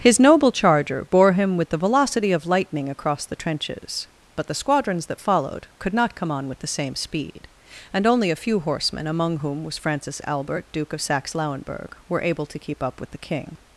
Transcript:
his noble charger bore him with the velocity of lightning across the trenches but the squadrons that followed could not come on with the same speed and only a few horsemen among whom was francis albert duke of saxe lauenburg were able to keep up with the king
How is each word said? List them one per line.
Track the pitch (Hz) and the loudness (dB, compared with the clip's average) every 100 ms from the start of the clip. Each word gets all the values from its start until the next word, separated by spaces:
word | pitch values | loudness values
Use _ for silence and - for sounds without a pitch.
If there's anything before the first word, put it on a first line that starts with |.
his | 240 226 | 8 8
noble | 262 320 277 | 8 8 6
charger | - 190 151 143 135 - | 4 4 4 2 -6 2
bore | 185 196 | 6 6
him | 185 196 175 | 6 2 0
with | 160 | -2
the | 160 | 0
velocity | 190 262 269 233 202 | 2 2 2 0 0
of | 175 160 | 0 2
lightning | 185 - 147 139 | 0 0 -4 -6
across | 143 151 147 | -4 -4 -4
the | - | -6
trenches | - 170 156 - - - - - _ _ | -6 -4 -4 -6 -8 -10 -10 -12 _ _
but | - - | -8 -6
the | |
squadrons | - - 285 220 175 | -6 0 0 0 -4
that | - - | -6 -6
followed | - 185 135 - - _ | 0 0 0 -8 -14 _
could | 190 | -4
not | 220 240 - | 0 -2 -2
come | 165 | -4
on | 139 135 | -4 -6
with | 131 | -8
the | 147 | -8
same | - 139 131 | -6 -6 -6
speed | - 160 - - - _ - - - | -6 -6 -8 -14 -20 _ -20 -20 -6
and | 190 220 | 0 2
only | 247 196 | 4 2
a | 156 | 0
few | - 214 | 0 0
horsemen | 156 139 - - 156 | 0 -2 -4 -4 -4
among | 160 170 160 | -2 0 -2
whom | 147 143 | -4 -6
was | 160 - | -8 -6
francis | 160 147 143 - | -4 -4 -6 -10
albert | - 143 139 147 - | -6 -6 -4 -6 -6
duke | 156 151 | -6 -6
of | 151 | -6
saxe | - 143 - | -2 -2 -2
lauenburg | 160 156 135 143 - - - - | -4 -4 -6 -8 -10 -12 -18 -6
were | 175 | -2
able | 170 165 147 | -2 -4 -6
to | 151 | -10
keep | - 147 | -10 -6
up | 131 - | -6 -6
with | 131 | -14
the | - | -14
king | - 151 - 160 _ | -8 -8 -8 -18 _